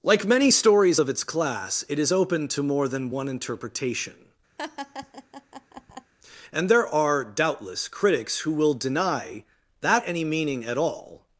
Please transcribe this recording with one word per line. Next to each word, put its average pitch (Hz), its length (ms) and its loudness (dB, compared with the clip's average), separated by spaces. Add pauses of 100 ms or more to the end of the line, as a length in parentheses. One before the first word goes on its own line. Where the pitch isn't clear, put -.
Like 196 220 4
many 254 240 4
stories 202 540 6
of 139 100 2
its 131 140 -4
class, 120 640 -4
it 147 80 -2
is 151 160 0
open 175 360 0
to - 120 -4
more 143 260 0
than 131 240 -4
one 135 200 -4
interpretation; 123 840 -6 (2250)
and 180 180 -2
there 226 160 6
are, 147 380 2
doubtless, 107 640 -4
critics 151 540 0
who 156 100 -4
will 151 240 2
deny 135 680 -4 (360)
that 214 240 2
any 170 200 -4
meaning 151 400 -2
at 120 120 -4
all. - 460 -4 (160)